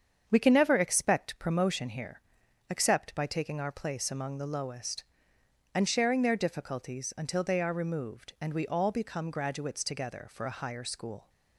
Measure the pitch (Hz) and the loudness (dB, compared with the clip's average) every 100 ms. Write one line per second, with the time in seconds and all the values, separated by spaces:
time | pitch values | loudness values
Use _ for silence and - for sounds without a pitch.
0 | _ _ _ 220 262 262 294 247 180 - | _ _ _ 6 8 8 8 4 4 2
1 | - 175 - - 170 165 190 - 123 113 | 4 2 0 -6 -2 2 2 0 -6 -8
2 | 110 - _ _ _ _ _ 175 - 175 | -10 -14 _ _ _ _ _ 0 4 4
3 | - - 147 170 151 151 143 - 151 131 | 2 -4 -2 -2 -4 -4 -6 -6 -6 -4
4 | - 135 135 139 143 147 131 123 - - | -4 -4 -6 -6 -4 -4 -6 -8 -8 -10
5 | _ _ _ _ _ _ _ - 196 - | _ _ _ _ _ _ _ 0 2 4
6 | 233 254 247 226 170 - - 131 - 127 | 4 4 2 2 0 -2 -6 -8 -6 -8
7 | - - 156 180 180 185 170 170 165 165 | -8 -6 -2 -2 0 0 0 0 -2 -2
8 | 117 98 - _ 156 156 156 170 196 226 | -4 -8 -18 _ -4 -2 0 2 2 0
9 | 214 175 160 156 143 139 143 - - 139 | -4 -4 -4 -2 -4 -4 -6 -6 -6 -4
10 | 123 - - - 123 - 131 120 123 - | -6 -8 -14 -8 -8 -6 -8 -8 -8 -8
11 | 117 107 - _ _ | -8 -10 -14 _ _